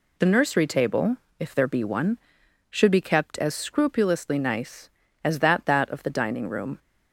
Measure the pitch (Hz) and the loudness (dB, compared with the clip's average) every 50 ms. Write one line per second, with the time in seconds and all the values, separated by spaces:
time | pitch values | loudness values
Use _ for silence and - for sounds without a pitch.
0 | _ _ _ _ 180 185 196 233 294 - - 185 160 147 - 139 123 110 - 110 | _ _ _ _ 2 4 4 4 2 2 2 0 0 2 2 0 0 2 0 0
1 | 156 214 247 - _ _ _ _ 170 - - 139 135 131 - 127 113 104 101 107 | 0 0 -2 -4 _ _ _ _ -10 -4 0 0 0 0 0 -4 -2 -2 -2 -2
2 | 151 196 240 - _ _ _ _ _ _ _ _ _ _ - - - 208 185 185 | 0 -2 -2 -4 _ _ _ _ _ _ _ _ _ _ 0 2 4 4 4 2
3 | - - 170 156 151 _ - - - 151 - - - - - - 294 285 - 233 | 2 2 0 0 0 _ -6 -4 -4 -4 -4 -6 -10 -4 -2 0 0 0 0 0
4 | 208 185 175 - - - 143 143 135 127 113 107 123 - - - - _ _ _ | 0 0 0 -2 -2 -4 -4 -2 0 -2 -2 -2 -6 -10 -14 -20 -20 _ _ _
5 | _ _ _ _ - 147 160 139 156 156 175 - _ - 143 139 135 - - 147 | _ _ _ _ -4 -4 0 2 2 2 2 2 _ 2 2 2 2 -2 -6 -8
6 | - 139 139 135 120 107 120 123 117 85 104 101 101 127 - - _ _ _ _ | -8 -6 -4 -2 -2 -2 -4 -6 -6 -6 -6 -6 -6 -8 -10 -12 _ _ _ _
7 | _ _ | _ _